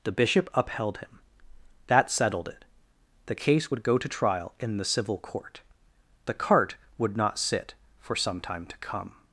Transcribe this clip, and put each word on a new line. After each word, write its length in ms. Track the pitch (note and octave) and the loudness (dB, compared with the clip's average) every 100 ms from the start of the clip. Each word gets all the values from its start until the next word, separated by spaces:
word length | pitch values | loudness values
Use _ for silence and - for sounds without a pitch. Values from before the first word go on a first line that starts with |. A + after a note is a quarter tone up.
The 80 | - | -2
bishop 380 | F#2+ A#2+ F#3+ F3+ | 2 4 4 2
upheld 440 | - - - G#2+ - | 0 0 -4 -6 -6
him. 220 | - - _ _ - - - - - | -16 -20 _ _ -20 -20 -20 -20 6
That 220 | B2+ - | 6 6
settled 380 | - A2+ F#2+ E2+ | 0 0 -2 -8
it; 180 | - - _ _ _ _ _ - | -14 -20 _ _ _ _ _ -10
the 80 | |
case 360 | - - D3+ - | -2 2 2 2
would 140 | B2 | -2
go 160 | A#2+ B2 | 2 0
to 100 | - | 0
trial 460 | - A2 F#2 F2 _ | 0 0 0 -6 _
in 180 | A#2+ G2+ | -4 -2
the 80 | |
civil 340 | F#2+ - A2 G2 | -2 -2 -2 -4
court. 420 | - - - - _ _ _ _ _ _ | -4 -10 -10 -20 _ _ _ _ _ _
The 80 | - | -8
cart 440 | - - F#3 F#2+ - - - | -6 4 4 4 -4 -18 -2
would 200 | A2+ G#2 | -2 2
not 220 | G#2 - | 0 0
sit 360 | - G2+ - - _ _ | -2 -2 -4 -18 _ _
for 160 | - | -6
some 260 | A2+ - F2+ | -2 -2 -4
time 240 | - F2 E2+ | -6 -10 -10
to 100 | - | -12
come. 360 | - G#2+ F#2+ - _ | -8 -8 -8 -16 _